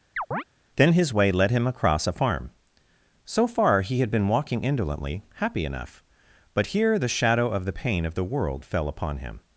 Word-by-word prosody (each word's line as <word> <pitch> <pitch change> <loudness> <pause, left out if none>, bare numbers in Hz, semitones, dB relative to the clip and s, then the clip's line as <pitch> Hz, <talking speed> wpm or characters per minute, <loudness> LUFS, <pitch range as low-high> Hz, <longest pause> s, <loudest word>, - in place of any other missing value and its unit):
Then 150 +5 +7
his 175 -6 +3
way 100 -2 +4
led 95 +2 +3
him 120 0 +2
across 120 -12 +1
a - - 0
farm. - - -2 0.7
So 225 +2 +2
far 220 - +3
he 125 +7 -2
had 125 -5 +1
been 105 -3 +1
walking 120 +1 0
indolently, 90 - -3
happy - - -2
enough, 65 -4 -9 0.5
but 105 - +1
here 220 +1 +2
the 125 - -1
shadow 120 +1 +2
of 100 -3 -3
the 95 - -3
pain 90 0 -2
of 80 0 -5
the 95 - -2
world 70 -5 -4
fell 75 0 -3
upon 75 0 -6
him. 65 -3 -12
105 Hz, 190 wpm, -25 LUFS, 80-125 Hz, 0.7 s, Then